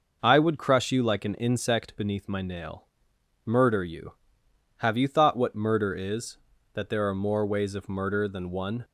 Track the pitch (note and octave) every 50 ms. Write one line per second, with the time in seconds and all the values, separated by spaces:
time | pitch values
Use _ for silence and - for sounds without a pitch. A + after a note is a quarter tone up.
0 | _ _ _ _ - A2+ C3+ D3+ D#3 E3+ D#3 - - - C3+ B2 - - C3 C3
1 | A#2+ A2+ G#2 G2+ - G#2 G2 - A#2+ A#2+ B2 A#2+ - - A#2 A2 - - - -
2 | G#2+ G2+ G2+ G2 _ - G2+ F#2+ F#2+ F#2 F2+ E2+ E2 D#2 - - _ _ _ _
3 | _ _ _ _ _ _ _ _ _ A2 A2+ B2 C3 B2 A2 G2+ F2+ F2 D#2+ D2+
4 | D2+ - - _ _ _ _ _ _ _ _ _ _ _ _ _ - A2+ G#2+ A#2+
5 | C3+ C#3 _ D#3+ D3+ D3 - A#2+ B2 - - G#2+ G#2+ A2 A2 A2 G#2 G2 F2+ F2
6 | F#2+ G2 G#2 A#2 B2 - - _ _ _ _ _ _ _ _ G#2+ G2+ - A2+ G#2+
7 | G#2 G2+ F#2+ F#2+ G2+ G#2 G#2 G#2+ G#2+ G2+ G#2 G2+ G2+ G2 G2 G2+ - - G2 F#2+
8 | F#2+ G2 G2+ G#2 G#2 G2+ F#2+ F#2+ F2+ F2+ F2+ F#2 F#2 G2 A2 A#2+ A#2 _